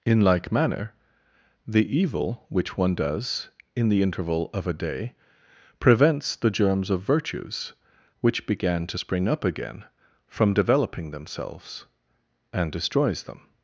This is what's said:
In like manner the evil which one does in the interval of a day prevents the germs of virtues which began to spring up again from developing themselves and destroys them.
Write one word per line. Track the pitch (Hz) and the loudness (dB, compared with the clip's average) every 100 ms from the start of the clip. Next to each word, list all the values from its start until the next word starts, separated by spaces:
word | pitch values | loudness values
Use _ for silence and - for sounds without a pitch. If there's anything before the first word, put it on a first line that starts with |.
In | - 113 | 4 4
like | 98 90 - | 6 4 2
manner | 117 151 - 110 _ _ _ _ _ _ _ - | 0 0 -4 -8 _ _ _ _ _ _ _ 0
the | 110 110 | 2 4
evil | 135 185 90 73 120 _ | 2 0 0 -2 -4 _
which | 95 - | -2 -2
one | - 92 | 0 0
does | 85 76 80 123 - - _ _ | 2 -2 -2 -4 -8 -10 _ _
in | - 117 | -2 2
the | 101 | 2
interval | 98 90 85 82 85 | 2 -2 -2 -2 -2
of | 101 | -4
a | 90 | -4
day | 80 82 69 120 _ _ _ _ _ _ _ | -4 -6 -6 -8 _ _ _ _ _ _ _
prevents | - 117 151 147 - | 4 6 6 4 -6
the | - 117 | -2 0
germs | 101 98 98 95 | 2 2 2 0
of | 92 | -2
virtues | 101 156 - - - - - _ _ _ _ _ | 0 -2 -2 -10 -10 -12 -12 _ _ _ _ _
which | 120 - - | 0 0 -4
began | 101 90 87 85 | -2 0 -2 -4
to | 92 | -8
spring | - 92 95 | -4 -2 0
up | - | 0
again | 95 80 57 60 - _ _ _ _ | -2 -4 -10 -12 -20 _ _ _ _
from | - 104 | 0 2
developing | 101 95 139 117 - 80 | 4 4 2 2 -4 -8
themselves | 73 - - 64 87 - - - _ _ _ _ _ _ | -10 -10 -8 -8 -10 -16 -18 -20 _ _ _ _ _ _
and | 98 82 | -4 -2
destroys | 85 - 143 139 80 | -4 -2 0 0 -2
them. | - 50 _ _ | -10 -18 _ _